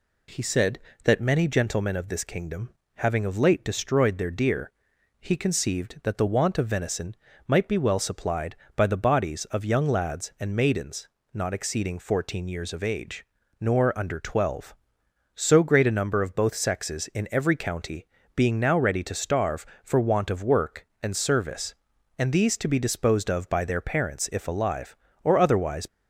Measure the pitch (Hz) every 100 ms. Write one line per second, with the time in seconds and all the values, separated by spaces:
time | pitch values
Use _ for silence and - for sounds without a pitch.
0 | _ _ - - 123 131 95 - - _
1 | - 113 120 147 165 131 117 107 101 92
2 | 92 92 - 90 85 85 117 _ _ -
3 | 117 113 101 98 156 180 - - - 135
4 | 123 92 87 87 131 76 69 _ _ _
5 | _ _ - 180 190 170 - 92 90 -
6 | - - 104 113 170 180 117 104 87 -
7 | 85 - _ - - 151 - 202 123 98
8 | - 92 - 82 80 - - - 104 98
9 | 120 139 90 78 - 104 107 120 151 107
10 | 85 80 - _ 104 101 139 101 69 -
11 | - _ _ 104 92 98 - 113 95 87
12 | - 98 - 95 90 87 87 82 104 92
13 | - - - _ _ _ 110 123 127 -
14 | 95 82 - 110 90 65 - - _ _
15 | _ _ _ - - 156 156 143 127 107
16 | 101 104 92 98 110 - - 92 - 80
17 | - 110 107 131 143 160 - 85 - 82
18 | - _ _ - 123 113 123 165 117 92
19 | 87 95 - 139 92 80 - - - 135
20 | 113 107 98 90 104 131 78 - _ _
21 | 107 95 - 135 82 - - _ _ _
22 | _ - 131 160 226 - - 135 120 -
23 | 117 110 - 90 92 87 90 87 - 156
24 | 98 71 - 95 - 90 107 69 62 -
25 | _ _ 151 170 170 107 82 73 - _